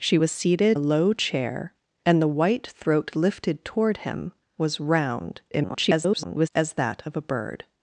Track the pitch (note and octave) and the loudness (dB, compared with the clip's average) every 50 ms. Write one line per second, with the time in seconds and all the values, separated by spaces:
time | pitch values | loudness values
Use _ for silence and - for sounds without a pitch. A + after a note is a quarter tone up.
0 | - - F#3 D#3+ D#3+ D#3 - - - F3+ F3 E3 G3+ G#3+ A3 D3 C#3+ D3 D3+ D3+ | 0 2 2 2 2 0 -2 -2 0 0 2 4 4 2 4 2 2 2 2 4
1 | E3+ G3+ A3 - - - - C#3 B2+ A#2 A#2+ - - D#3+ _ _ _ _ _ _ | 4 2 2 0 -2 -2 -2 -2 -2 -4 -4 -6 -8 -10 _ _ _ _ _ _
2 | _ E3+ E3+ D#3+ D#3+ D3+ D3 D3 E3 F#3 A#3 - - - - _ - D#3+ D3+ D3+ | _ 4 6 6 4 2 2 2 2 2 0 -2 -4 -14 -18 _ 0 2 2 2
3 | D3+ - - D#3 E3 G3 - - - F#3 D#3 - _ - - A3 A3 A3 G3+ - | 0 -2 -2 0 0 0 0 -2 -4 -4 -4 -4 _ -6 -2 0 0 0 0 -2
4 | - C3 B2 - - F3+ _ _ _ _ _ - D#3+ D3+ C#3+ - D3 D3 E3 D#3+ | -4 -6 -6 -6 -8 -10 _ _ _ _ _ -2 -2 -2 -2 -4 0 0 2 2
5 | D3 C3 A#2+ - E2+ E2+ - - _ _ - D3+ D3 - - - - - E3+ E3 | 2 0 -4 -4 -6 -10 -12 -14 _ _ -2 -2 -2 -2 -2 -2 2 2 2 2
6 | D#3+ F#3 G#3 - - F2 - D3+ D#3+ - _ D#3+ D#3+ D#3 - - C3 A#2 - - | 2 0 0 0 -4 -8 -2 -2 -2 0 _ -2 -2 0 -2 -2 -2 -2 -4 -6
7 | - D#3 D3 D#3 D3 - C3+ A#2+ G#2+ - - - - _ _ _ | -10 -8 -8 -8 -6 -4 -4 -4 -4 -6 -10 -12 -16 _ _ _